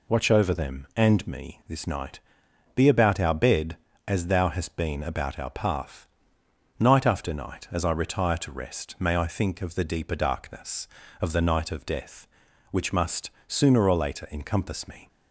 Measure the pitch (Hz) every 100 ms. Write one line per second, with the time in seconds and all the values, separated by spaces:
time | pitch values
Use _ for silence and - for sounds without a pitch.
0 | _ 113 - 110 92 90 71 67 69 -
1 | 110 104 - 67 71 - - 80 - 71
2 | 67 - _ _ _ _ _ - 139 120
3 | 110 95 85 80 127 85 80 - _ _
4 | - 95 85 92 90 85 - - 82 71
5 | 73 80 71 71 65 - 101 71 - -
6 | _ _ _ _ _ _ _ _ 117 135
7 | 127 98 - 73 64 - - 87 85 80
8 | 82 - 90 82 - 67 62 - - -
9 | 87 87 82 - 101 87 90 - 80 82
10 | 80 78 73 64 - - - - - -
11 | - - 87 82 85 80 - 71 - 73
12 | - - - _ _ _ _ 95 - 92
13 | 82 - - _ _ - 143 123 98 87
14 | 73 - - 76 69 104 - - - -
15 | - _ _